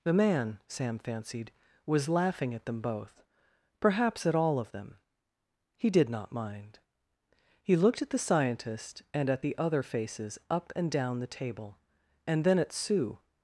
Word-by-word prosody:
The 165 - +2
man, 155 - +3
Sam 120 -4 -4
fancied, 115 0 -7 0.3
was 150 0 +2
laughing 175 -6 +1
at 115 -1 -10
them 115 -2 -5
both, 110 -3 -6 0.6
perhaps 215 +1 +3
at 165 -1 +4
all 160 -4 +3
of 115 - -7
them. 100 0 -13 0.8
He 230 - +2
did 175 - +6
not 110 -5 -7
mind. 105 -2 -9 0.8
He 190 -3 +5
looked 215 - +5
at 300 - -3
the 265 - +1
scientist 125 - 0
and 145 -2 0
at 130 -1 0
the 145 - -2
other 160 -3 +1
faces 110 -3 -6
up 170 +1 -1
and 175 -2 0
down 125 -5 -1
the 125 - -5
table 110 -6 -9 0.5
and 155 -1 +1
then 185 0 +6
at 155 - -1
Sue. 205 -3 0
140 Hz, 165 wpm, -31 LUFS, 115-170 Hz, 0.8 s, did